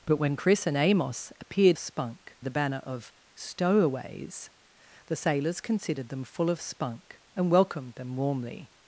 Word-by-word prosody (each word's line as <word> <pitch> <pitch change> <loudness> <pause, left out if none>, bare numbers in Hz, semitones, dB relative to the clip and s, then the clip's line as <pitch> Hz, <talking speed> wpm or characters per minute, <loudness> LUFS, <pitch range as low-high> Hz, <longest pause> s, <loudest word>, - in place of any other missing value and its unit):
But 155 -1 +3
when 145 -1 0
Chris 190 +5 +4
and 150 -4 +1
Amos 145 - +2
appeared 185 -5 +5
spunk 120 -2 -8
the 135 +1 -6
banner 140 -1 -1
of 125 -4 -9 0.2
"stowaways," 175 -8 0 0.6
the 160 - -3
sailors 160 +2 0
considered 160 - -3
them 135 -1 -6
full 170 +6 -2
of 170 -2 -1
spunk, 115 -3 -8
and 180 -1 +1
welcomed 155 -9 +3
them 130 0 -9
warmly. 135 -3 -4
145 Hz, 150 wpm, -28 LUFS, 130-175 Hz, 0.6 s, appeared